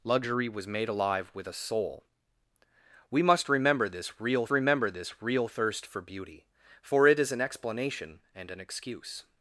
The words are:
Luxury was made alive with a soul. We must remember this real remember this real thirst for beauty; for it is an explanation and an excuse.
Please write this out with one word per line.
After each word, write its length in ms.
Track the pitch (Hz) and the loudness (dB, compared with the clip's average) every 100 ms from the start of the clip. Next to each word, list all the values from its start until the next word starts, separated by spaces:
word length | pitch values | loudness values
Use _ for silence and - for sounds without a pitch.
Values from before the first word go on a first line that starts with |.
Luxury 460 | 113 127 120 123 120 | 2 0 2 -2 -2
was 160 | 107 | -6
made 240 | 98 107 110 | -6 -4 -2
alive 400 | 101 98 95 92 | 0 0 0 -4
with 120 | 98 92 | -12 -12
a 60 | |
soul. 500 | - - 110 85 - _ _ _ _ _ _ _ _ _ - _ | -10 -4 -2 -2 -8 _ _ _ _ _ _ _ _ _ -20 _
We 100 | 139 | 2
must 280 | 175 175 - | 6 4 4
remember 380 | 139 139 139 104 | 2 4 2 0
this 320 | 90 - - | -4 -12 -8
real 280 | 113 123 113 | 0 0 2
remember 380 | 139 135 143 107 | 2 4 2 0
this 320 | 90 85 - | -4 -12 -10
real 280 | 113 127 117 | -2 -2 -2
thirst 360 | - 110 107 | -2 -2 -2
for 160 | - 101 | -10 -12
beauty; 460 | 90 98 87 80 _ _ _ - | -10 -12 -12 -16 _ _ _ -20
for 280 | - 139 143 | 0 6 8
it 100 | 151 | 8
is 140 | 135 | 2
an 80 | 123 | -2
explanation 800 | 131 - 117 113 127 - 80 80 _ 98 | -4 -4 -6 -4 -4 -6 -12 -16 _ -18
and 160 | 90 | -14
an 80 | 92 | -14
excuse. 640 | 95 - 127 110 - - _ _ | -12 -12 -10 -12 -14 -16 _ _